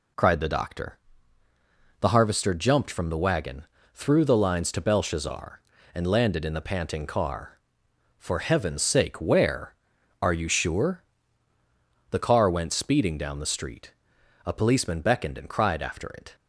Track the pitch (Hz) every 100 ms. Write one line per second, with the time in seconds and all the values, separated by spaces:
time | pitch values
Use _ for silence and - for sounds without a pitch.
0 | _ - 95 85 78 73 - - - -
1 | _ - _ _ _ _ _ _ _ _
2 | 98 117 107 101 101 87 113 143 - -
3 | 82 80 92 85 71 65 - _ _ -
4 | - 151 147 113 95 87 85 - 107 104
5 | - 80 71 64 - - _ _ - 87
6 | 87 107 120 82 78 78 - 95 82 78
7 | 73 107 76 67 - _ _ _ _ _
8 | _ _ - 87 - 160 92 71 - 143
9 | 98 - 82 170 98 67 - _ _ _
10 | _ _ 92 85 82 - 90 85 160 185
11 | _ _ _ _ _ _ _ _ _ _
12 | _ - - 120 101 85 82 - - 143
13 | 98 76 73 71 76 - 73 58 - _
14 | _ _ _ _ - - 110 123 - 82
15 | 80 123 78 65 67 - 104 78 67 -
16 | - - - -